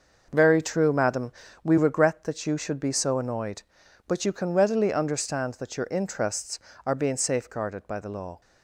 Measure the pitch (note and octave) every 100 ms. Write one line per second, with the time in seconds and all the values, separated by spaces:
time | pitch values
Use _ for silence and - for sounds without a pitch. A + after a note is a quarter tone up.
0 | _ _ _ D3 D#3+ D#3+ D#3 E3 D#3 C#3+
1 | B2+ B2+ A#2+ - - - D#3+ D#3+ D3+ D#3
2 | D#3 D#3+ - D3+ D#3 D3+ - C#3+ C#3 C3+
3 | C#3+ C3 B2 A#2 G#2+ G2+ _ _ _ _
4 | - F3+ G3+ - F3+ F3+ G3+ A3 G#3 -
5 | D#3 D3 - C#3 B2+ B2 B2+ - B2 F3+
6 | F#3+ - G#2+ - - - - - - C3+
7 | C#3+ C3 - B2+ - A#2 G#2+ G2 - G#2
8 | G#2 G2+ F#2 F2 _ _